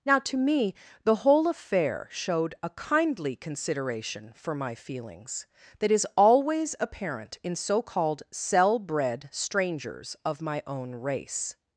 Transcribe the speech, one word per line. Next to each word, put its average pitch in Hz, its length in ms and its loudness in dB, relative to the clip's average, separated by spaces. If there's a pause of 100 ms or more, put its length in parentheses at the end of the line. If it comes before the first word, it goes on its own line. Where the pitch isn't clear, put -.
Now, 277 160 4
to 262 180 -4
me 262 360 2 (300)
the 220 120 6
whole 294 320 6
affair 170 640 0
showed 165 500 -2
a 170 100 -6
kindly 269 640 0
consideration 120 1000 -6
for 156 200 -6
my 131 200 -6
feelings 113 720 -12 (320)
that 214 120 2
is 214 160 2 (100)
always 277 640 4
apparent 190 640 -6
in 175 120 -2
so 208 260 0
called 156 500 -2
cell 202 480 2
bred 143 500 -2
strangers 147 960 -4
of 156 160 -4
my 151 260 -4
own 127 280 -8
race. 123 600 -6 (220)